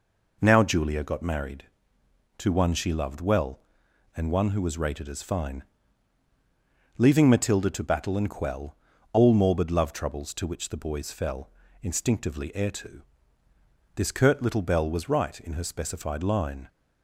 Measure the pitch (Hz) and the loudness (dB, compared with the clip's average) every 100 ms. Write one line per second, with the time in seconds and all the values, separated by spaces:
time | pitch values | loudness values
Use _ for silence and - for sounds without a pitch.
0 | _ _ _ _ 104 110 101 90 76 76 | _ _ _ _ 6 6 6 0 0 -4
1 | 71 80 85 76 69 69 _ _ _ _ | -4 -6 -4 -4 -6 -12 _ _ _ _
2 | _ _ _ - 104 90 87 80 92 80 | _ _ _ -4 0 2 2 0 -2 -2
3 | 71 76 87 104 67 67 _ _ _ _ | -4 -4 0 2 0 -8 _ _ _ _
4 | _ - 80 90 104 101 87 82 78 73 | _ -6 -2 0 0 0 -2 -2 -4 -6
5 | 71 73 - 95 71 67 - _ _ _ | -10 -12 -6 -4 -4 -10 -14 _ _ _
6 | _ _ _ _ _ _ _ _ _ - | _ _ _ _ _ _ _ _ _ 4
7 | 123 147 147 117 - 101 95 - 78 76 | 6 8 6 6 4 0 0 -4 -4 -2
8 | 98 98 104 - 71 67 73 _ _ _ | -2 -4 -4 -4 -8 -6 -12 _ _ _
9 | _ 113 120 110 95 87 82 85 80 - | _ 6 6 6 4 2 0 0 0 -4
10 | 76 71 71 - 82 - - 80 80 76 | -6 -6 -10 -8 -8 -8 -8 -8 -6 -6
11 | 73 - 78 67 - _ _ _ 87 - | -8 -6 -6 -6 -14 _ _ _ -6 -2
12 | - 110 - - 73 - 101 - - - | 0 0 -2 -6 -10 -4 -4 -6 -16 -20
13 | _ _ _ _ _ _ _ _ _ - | _ _ _ _ _ _ _ _ _ -6
14 | 98 - 131 - 120 113 87 82 78 82 | -6 4 4 4 0 -2 0 0 2 -4
15 | 80 143 80 - - 78 85 - 80 90 | -2 -2 -2 -8 -10 -8 -8 -8 -10 -8
16 | 80 76 92 107 73 69 65 _ _ _ | -8 -4 -2 -2 -2 -8 -16 _ _ _